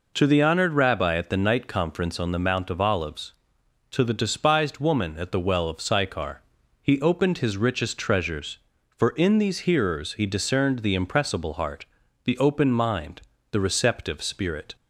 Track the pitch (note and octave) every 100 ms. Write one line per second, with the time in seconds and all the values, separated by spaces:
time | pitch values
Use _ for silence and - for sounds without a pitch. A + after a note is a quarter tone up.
0 | _ - D3 D3 D3+ F3 F3+ C#3+ B2+ G#2
1 | F2+ E2 F2 G2 G2+ B2 - G2+ E2 -
2 | E2+ - F2 F2 F#2 F#2 F2+ F2 G#2 G2
3 | D#2 D#2 - _ _ _ _ _ _ -
4 | A#2+ A2 A2 - D3+ D#3 D3+ - D3+ C#3+
5 | E2+ D#2 F2+ F#2+ F2+ F2+ E2 D#2 - G#2
6 | F#2+ - C#2+ C#2+ _ _ _ _ - C#3
7 | D#3 F3 F#3+ E3+ A#2 G2 A#2+ B2+ A#2 -
8 | - G2 E2 D2+ - - _ _ _ _
9 | A#2 - F3+ G#3+ G#3 F3 - E3+ F#2+ D#2
10 | D2 - G#2 G2 - C3 C#3 B2+ G#2+ F#2
11 | F#2 D3 C#3 F#2 D#2+ D2+ D#2 C#2+ - _
12 | _ _ - B2 C#3+ D3 C#3 A#2+ A#2 G2
13 | D#2 - - _ _ G#2+ F#2+ - A#2+ -
14 | - D2+ - - F#2 D2+ - -